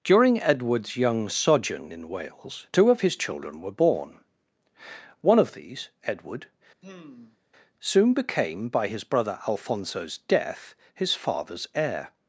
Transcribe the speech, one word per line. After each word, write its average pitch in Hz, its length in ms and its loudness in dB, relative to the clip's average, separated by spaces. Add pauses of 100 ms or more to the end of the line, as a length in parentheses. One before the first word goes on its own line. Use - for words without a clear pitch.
During 233 380 6
Edward's 123 560 0
young 117 320 0
sojourn 92 640 0
in 82 160 -12
Wales - 640 -12
two 208 180 6
of 240 120 4
his 180 160 0
children 76 440 -8
were 98 120 -8
born. 101 460 0 (1000)
One 220 180 6
of - 160 2
these, 85 340 -16 (160)
Edward, 90 420 -8 (1300)
soon 214 320 4
became 117 560 -2
by 117 200 0
his 104 140 -8
brother 104 460 -2
Alfonso's 98 680 -6
death - 560 -2 (180)
his - 220 -4
father's - 600 -6
heir. 117 360 -4 (180)